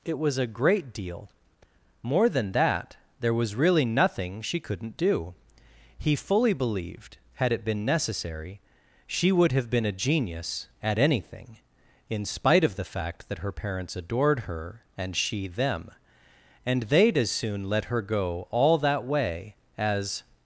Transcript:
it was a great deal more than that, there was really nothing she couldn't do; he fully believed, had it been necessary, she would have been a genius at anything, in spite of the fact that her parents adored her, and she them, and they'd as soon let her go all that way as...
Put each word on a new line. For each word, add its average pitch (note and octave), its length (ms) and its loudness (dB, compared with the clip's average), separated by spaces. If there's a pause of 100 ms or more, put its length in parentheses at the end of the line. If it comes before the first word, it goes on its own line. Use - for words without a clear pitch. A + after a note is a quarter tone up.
it D#3+ 120 -4
was C#3+ 200 0
a B2+ 100 0
great C3 460 0
deal F2+ 360 -8 (720)
more E3 260 2
than A#2 240 0
that, A#2+ 420 0 (240)
there A#2 140 2
was A#2 200 0
really D3+ 320 4
nothing A2+ 560 0
she E3 180 -4
couldn't G#2+ 380 -6
do; A2+ 380 0 (600)
he D3+ 200 2
fully G#3+ 380 2
believed, G#2 640 -4 (180)
had B2 180 2
it G#2 100 -2
been G#2 220 0
necessary, F#2+ 760 -2 (460)
she - 260 2
would F3 200 6
have B2 180 0
been A2+ 160 2
a G#2 60 2
genius F#2+ 760 -2 (140)
at G#2 160 0
anything, A2+ 600 0 (500)
in G#2 160 -4
spite E3 380 2
of G#2+ 120 0
the F#2+ 80 -6
fact - 460 -8
that F#2+ 80 -4
her G2 140 -6
parents F#2 440 -6
adored B2 440 0
her, F2+ 420 -8 (160)
and F#2 180 -4
she G2 320 -4
them, F#2 440 -4 (720)
and B2+ 180 2
they'd D#3 360 4
as A2+ 100 0
soon G2+ 400 -4
let G#2+ 160 0
her A#2+ 160 -2
go F#2+ 480 -2
all D3 300 4
that C#3+ 260 0
way G#2 480 -2 (240)
as... G2+ 460 -2 (220)